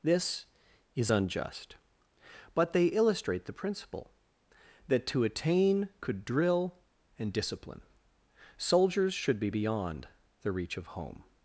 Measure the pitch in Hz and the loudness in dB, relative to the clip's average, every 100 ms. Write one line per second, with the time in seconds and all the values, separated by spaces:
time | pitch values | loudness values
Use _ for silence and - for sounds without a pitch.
0 | 151 175 - - - _ _ _ _ - | 2 2 0 -8 -12 _ _ _ _ -4
1 | 113 107 92 - 64 - - - _ _ | 2 2 2 -2 -6 -10 -20 -20 _ _
2 | _ _ - - - - 170 185 175 208 | _ _ -20 -20 -4 0 2 4 2 4
3 | 226 185 - 90 - - 196 202 - - | 2 2 -2 -4 -6 -8 -6 -6 -10 -12
4 | - _ _ _ _ _ - - - 127 | -12 _ _ _ _ _ -20 -20 0 0
5 | - 135 113 - 156 180 196 196 196 _ | 2 0 0 0 2 4 4 2 -2 _
6 | - 98 107 127 175 175 180 - _ _ | -6 -6 -2 0 2 0 -2 -8 _ _
7 | _ - 110 101 - - - - - _ | _ -8 -4 -4 -4 -8 -12 -18 -20 _
8 | _ _ _ _ - - - 175 190 190 | _ _ _ _ -20 -10 2 4 6 4
9 | 190 - - 110 104 107 107 110 87 78 | 0 0 -2 0 0 0 0 -2 -4 -6
10 | - _ _ _ 107 92 87 - 85 - | -12 _ _ _ -4 -4 -4 -8 -10 -10
11 | 73 50 - _ | -10 -12 -20 _